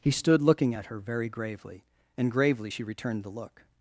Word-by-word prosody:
He 145 - +3
stood 145 +3 +5
looking 150 -4 +4
at 105 -4 -8
her 110 - -10
very 115 +3 -4
gravely 110 -3 -10 0.3
and 125 -1 0
gravely 130 -5 +2
she 105 +4 -7
returned 110 -1 -6
the 100 - -12
look. 115 +1 -14
115 Hz, 205 wpm, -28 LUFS, 110-135 Hz, 0.3 s, stood